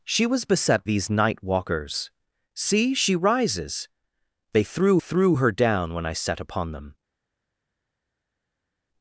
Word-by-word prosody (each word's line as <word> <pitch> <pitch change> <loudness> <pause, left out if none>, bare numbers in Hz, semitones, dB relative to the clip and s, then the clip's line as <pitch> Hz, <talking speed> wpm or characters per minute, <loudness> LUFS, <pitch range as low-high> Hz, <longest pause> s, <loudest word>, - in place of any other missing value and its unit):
She 225 - +2
was 250 0 -1
beset 180 - +2
these 100 -2 -2
night 105 0 +1
walkers. 95 -6 -3 0.4
See, 225 +6 +2
she 195 -8 +3
rises! 195 - 0 0.7
They 110 - +4
threw 185 - +2
threw 170 +2 +2
her 130 -4 +3
down 100 -7 0
when 85 -1 -5
I 80 - -4
set - - -3
upon 85 -2 -7
them. 75 -1 -15
110 Hz, 125 wpm, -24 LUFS, -, 0.7 s, They